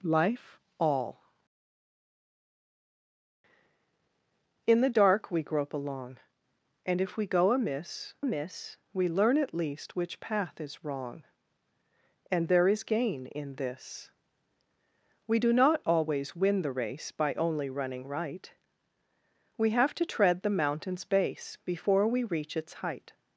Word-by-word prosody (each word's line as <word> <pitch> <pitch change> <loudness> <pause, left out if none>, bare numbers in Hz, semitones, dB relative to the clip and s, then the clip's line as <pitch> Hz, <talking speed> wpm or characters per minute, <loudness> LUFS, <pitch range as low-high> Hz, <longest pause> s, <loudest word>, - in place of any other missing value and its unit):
LIFE 170 +8 +1 0.2
All - - 0 3.4
in 230 0 +6
the 265 - +4
dark 205 -3 +5
we 170 -4 0
grope 145 -1 -2
along, 135 -3 -6 0.7
And 180 0 +1
if 190 +2 -2
we 215 -2 -1
go 185 +3 +4
amiss 175 - -3
amiss 185 - -5
We 185 -2 +1
learn 210 - +4
at 295 -3 0
least 155 0 -5
which 175 -1 -4
path 205 -7 -3
is 145 0 -10
wrong, 135 -4 -7 1.1
And 170 -2 +1
there 180 +1 +6
is 215 +2 +1
gain 215 - -1
in 140 -2 -9
this. 130 -2 -7 1.2
We 225 0 +3
do 235 -1 +4
not 275 +6 +6
always 155 -4 +1
win 195 +2 +2
the 145 -5 -2
race 125 +2 -5
By 150 -3 0
only 155 -4 -1
running 130 -1 -5
right; 150 +4 -6 1.1
We 220 -1 +3
have 245 +5 +4
to 340 - 0
tread 185 - +3
the 210 - +1
mountain's 180 +1 -1
base 195 -1 -1
Before 195 +4 +2
we 250 +2 +1
reach 160 -8 -4
its 160 0 -5
height. - - -7
175 Hz, 130 wpm, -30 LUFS, 145-210 Hz, 3.4 s, in